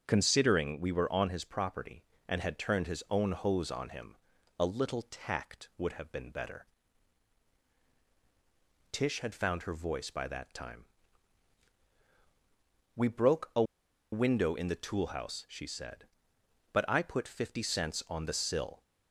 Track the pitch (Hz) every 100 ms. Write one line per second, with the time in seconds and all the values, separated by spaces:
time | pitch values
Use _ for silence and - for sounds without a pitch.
0 | - 104 - 139 131 90 73 73 92 87
1 | 87 92 95 90 - - 95 - - -
2 | _ _ - 87 87 78 - 101 85 82
3 | - 101 101 90 104 95 78 64 64 69
4 | 57 - _ _ _ - 87 110 135 120
5 | - - - 82 - - - - 87 -
6 | 76 - 62 64 64 - - _ _ _
7 | _ _ _ _ _ _ _ _ _ _
8 | _ _ _ _ _ _ _ _ _ -
9 | 143 - 120 - 95 87 95 80 82 71
10 | - - 65 65 65 - 64 57 - _
11 | _ _ _ _ _ _ _ _ _ _
12 | _ _ _ _ _ _ _ _ _ 113
13 | 120 110 120 120 - 117 113 _ _ _
14 | _ 107 123 120 82 - 87 85 - 101
15 | 85 71 58 - - - - - 62 -
16 | - _ _ _ _ _ _ 107 - 131
17 | 175 131 - - 117 - 110 - 80 -
18 | - 82 78 - - 82 65 - _ _
19 | _